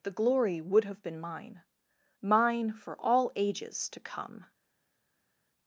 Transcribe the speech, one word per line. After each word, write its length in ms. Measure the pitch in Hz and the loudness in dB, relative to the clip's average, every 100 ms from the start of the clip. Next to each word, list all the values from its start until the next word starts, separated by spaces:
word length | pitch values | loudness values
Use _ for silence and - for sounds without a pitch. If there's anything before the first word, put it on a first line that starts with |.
The 80 | - | -8
glory 500 | 185 226 262 220 170 | 0 2 2 2 -2
would 240 | 160 202 | 4 4
have 180 | 208 196 | 4 -8
been 160 | 170 160 | -10 -8
mine 420 | 170 160 - 175 _ _ _ _ _ _ | -8 -10 -12 -18 _ _ _ _ _ _
mine 500 | 196 214 233 233 226 | 2 4 4 2 -2
for 260 | 214 - - | -4 -12 -4
all 320 | - 247 254 | 4 4 4
ages 520 | - 202 - - - - | 0 0 -2 -8 -8 -8
to 100 | - | -10
come." 480 | - - - - 175 _ _ _ _ _ _ _ _ _ _ _ | -10 -10 -10 -12 -18 _ _ _ _ _ _ _ _ _ _ _